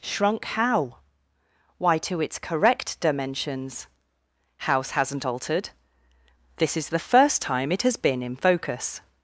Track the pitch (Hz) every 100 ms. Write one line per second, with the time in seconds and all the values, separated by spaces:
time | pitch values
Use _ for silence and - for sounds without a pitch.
0 | - - 202 220 - - 240 220 131 -
1 | _ _ _ _ _ _ _ _ 180 165
2 | - 180 160 - - 160 214 262 - -
3 | 165 143 135 135 - 135 135 135 - _
4 | _ _ _ _ _ _ - 135 131 151
5 | 135 139 131 123 - 160 - _ _ _
6 | _ _ _ _ _ - 160 165 147 165
7 | - 247 285 - - 127 139 180 254 240
8 | 151 127 123 127 185 180 - 120 - -
9 | _ _